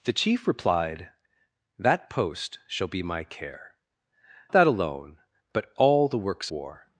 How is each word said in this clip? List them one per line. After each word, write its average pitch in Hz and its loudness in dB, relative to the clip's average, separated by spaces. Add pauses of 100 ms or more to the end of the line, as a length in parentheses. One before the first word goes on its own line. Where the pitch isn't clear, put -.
The 120 0
chief - 0
replied: 82 0 (680)
"That 139 0
post - -4 (100)
shall - -4
be 90 -4
my 85 -4
care, - -14 (760)
That 180 6
alone, 78 -4 (340)
but - -4
all 143 6
the 131 -2
works 98 -4
war. 73 -12